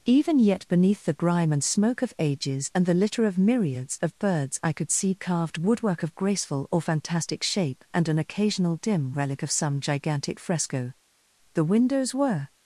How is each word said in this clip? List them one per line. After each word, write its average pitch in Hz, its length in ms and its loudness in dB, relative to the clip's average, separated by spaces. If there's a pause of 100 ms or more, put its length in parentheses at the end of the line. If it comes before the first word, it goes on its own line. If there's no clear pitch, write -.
Even 294 340 4
yet 202 280 4
beneath 185 380 2
the 160 80 0
grime 170 400 2
and 143 100 0
smoke 220 380 0
of 247 160 -4
ages 139 560 -2
and 180 140 2
the 180 60 4
litter 208 320 2
of 190 120 0
myriads 185 640 0
of 165 160 -4
birds 160 460 0
I 160 100 0
could 160 160 -4
see 190 240 0
carved 170 460 -2
woodwork 202 420 0
of 160 140 -6
graceful 185 560 -2
or 170 100 2
fantastic 160 640 -4
shape 156 500 -2
and 170 160 0
an 156 80 2
occasional 175 600 0
dim 156 360 -2
relic 139 300 -4
of 147 80 -6
some 143 280 -2
gigantic 147 600 -4
fresco. 135 540 -4 (600)
The 160 120 2
windows 247 500 2
were 233 360 -2 (140)